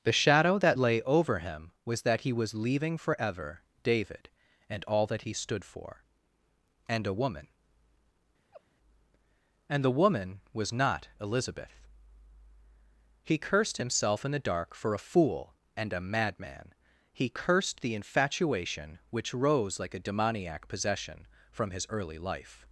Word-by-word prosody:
The 115 - +4
shadow 155 - +7
that 165 -9 +5
lay 115 -3 +4
over 135 - +3
him 80 -1 -10
was 115 -1 -3
that 115 -2 +3
he 135 - -1
was 115 -3 -1
leaving 140 +9 -1
forever 110 - -3 0.2
David 115 -4 0 0.4
and - - -7
all 105 0 +3
that 110 -1 -4
he 110 - -6
stood - - -4
for, - - -15 0.8
and 115 -3 -1
a 100 - -1
woman. - - -3 2.2
And 145 -2 0
the 130 +5 +4
woman 95 - +3
was 105 -2 -3
not 135 +3 +1
Elizabeth. 120 +5 -5 1.4
He 160 - +1
cursed 200 +6 +2
himself 105 -3 +1
in 140 - -2
the 145 -2 -3
dark 85 -1 -2
for 110 -2 -2
a 100 - -7
fool 165 -6 +2 0.2
and 110 -2 -4
a 90 - -2
madman; 95 -8 -4 0.4
he 130 - -1
cursed 180 +9 +1
the 120 -5 -2
infatuation 100 - 0
which 115 +2 -4
rose 125 - +2
like 90 -1 -7
a 95 - -9
demoniac 100 -6 -2
possession - - -4 0.2
from 115 -4 -3
his 90 -1 -4
early 95 -8 -6
life. 95 -6 -8
115 Hz, 145 wpm, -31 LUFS, 95-135 Hz, 2.2 s, shadow